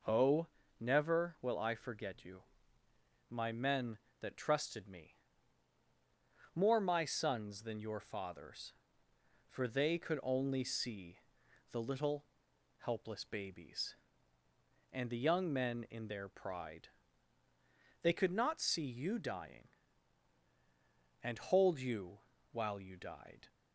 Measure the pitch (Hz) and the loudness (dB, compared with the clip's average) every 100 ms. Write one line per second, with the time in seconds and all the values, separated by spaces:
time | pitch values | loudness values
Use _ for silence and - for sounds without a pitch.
0 | - 113 135 151 165 _ _ _ 117 143 | 2 4 6 4 0 _ _ _ 4 4
1 | 151 165 175 165 127 95 113 113 - 107 | 4 0 0 -4 -2 0 0 -2 -6 -6
2 | 101 92 - 92 - _ _ _ _ _ | -8 -8 -14 -14 -16 _ _ _ _ _
3 | _ _ _ 120 117 113 135 139 123 107 | _ _ _ -2 -2 0 2 2 0 -6
4 | _ _ 107 - - 151 - 110 98 90 | _ _ -8 -4 2 2 2 -8 -10 -14
5 | 78 _ _ _ _ _ _ _ _ _ | -16 _ _ _ _ _ _ _ _ _
6 | _ _ _ _ - 160 202 226 190 170 | _ _ _ _ -8 4 6 6 6 2
7 | 156 - 156 120 104 101 113 107 107 107 | 2 0 2 2 -2 -6 -6 -4 -4 -4
8 | - 107 92 82 76 - - - _ _ | -4 -6 -4 -8 -14 -12 -14 -16 _ _
9 | _ _ _ _ _ - 123 123 151 170 | _ _ _ _ _ -2 0 2 2 2
10 | - 151 - 131 135 135 123 - 127 104 | 0 -2 2 2 2 0 0 -2 -4 -6
11 | 87 87 _ _ _ - _ 120 117 135 | -10 -16 _ _ _ -20 _ -4 -2 0
12 | 147 147 _ _ _ _ _ _ - 113 | 0 -2 _ _ _ _ _ _ -4 -4
13 | - 104 - 107 98 90 80 - - - | -4 -8 -6 -6 -6 -10 -10 -6 -6 -8
14 | _ _ _ _ _ _ _ _ _ 131 | _ _ _ _ _ _ _ _ _ -6
15 | 123 117 139 180 185 135 123 120 107 113 | -4 0 2 2 2 2 0 -2 -6 -8
16 | 107 101 98 - 101 90 80 82 - _ | -6 -6 -6 -8 -6 -6 -6 -10 -18 _
17 | _ _ _ _ _ _ _ _ - _ | _ _ _ _ _ _ _ _ -20 _
18 | 170 170 180 190 262 320 - - 143 120 | 2 4 2 4 2 2 -2 0 -2 -4
19 | 156 226 143 92 78 58 - _ _ _ | -2 -2 -2 -4 -6 -12 -20 _ _ _
20 | _ _ _ _ _ _ _ _ _ _ | _ _ _ _ _ _ _ _ _ _
21 | _ _ 123 113 - 185 190 151 127 110 | _ _ -6 -6 4 8 8 4 -2 -2
22 | 90 104 _ _ _ 117 107 101 95 92 | -4 -12 _ _ _ -4 -2 -4 -8 -10
23 | 90 78 - - - _ _ | -10 -10 -14 -20 -20 _ _